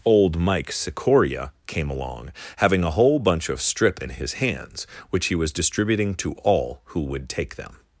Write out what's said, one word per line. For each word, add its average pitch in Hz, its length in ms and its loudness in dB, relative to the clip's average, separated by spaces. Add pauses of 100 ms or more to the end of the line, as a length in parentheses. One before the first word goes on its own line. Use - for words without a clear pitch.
Old 101 320 6
Mike 87 340 0
Sikoria 67 800 0 (160)
came 73 220 -4
along, 64 420 -8 (260)
having 95 260 4
a 82 80 0
whole 127 280 4
bunch 90 300 0
of 69 120 -4
strip - 400 0
in 62 100 -8
his 62 220 -8
hands, - 540 -6 (220)
which - 180 -2
he 95 80 0
was 80 160 0
distributing 104 640 0
to 73 180 -6 (100)
all 65 420 0
who - 160 -6
would 67 280 -6
take - 260 -6
them. - 260 -16 (200)